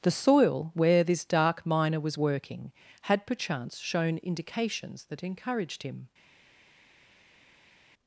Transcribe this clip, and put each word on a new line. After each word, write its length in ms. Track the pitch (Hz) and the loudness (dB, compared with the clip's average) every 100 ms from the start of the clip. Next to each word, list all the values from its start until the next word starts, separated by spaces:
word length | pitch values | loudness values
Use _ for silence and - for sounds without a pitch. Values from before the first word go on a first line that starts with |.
The 80 | 180 | 0
soil 600 | - - 285 208 135 160 | 2 4 6 6 2 -4
where 300 | 165 160 175 | 2 4 6
this 220 | 170 175 | 4 0
dark 380 | - 165 160 170 | 0 2 2 0
miner 360 | 165 160 156 160 | 0 2 2 0
was 200 | 151 151 | -2 0
working 540 | 147 139 - 123 135 _ - _ | 0 0 -6 -14 -14 _ -20 _
had 240 | - 202 - | 0 0 0
perchance 520 | 247 - 143 120 - | -8 -4 -6 -6 -12
shown 400 | - 175 165 160 | -4 -2 0 -2
indications 880 | - 170 - - 226 - - - | -4 -8 -6 -4 -4 -6 -12 -16
that 180 | - 147 | -14 -12
encouraged 600 | 180 185 - 247 160 - | -10 -8 -6 -4 -6 -8
him. 280 | 139 127 127 _ _ _ _ _ _ _ _ _ _ _ _ _ _ _ _ _ _ _ | -10 -12 -16 _ _ _ _ _ _ _ _ _ _ _ _ _ _ _ _ _ _ _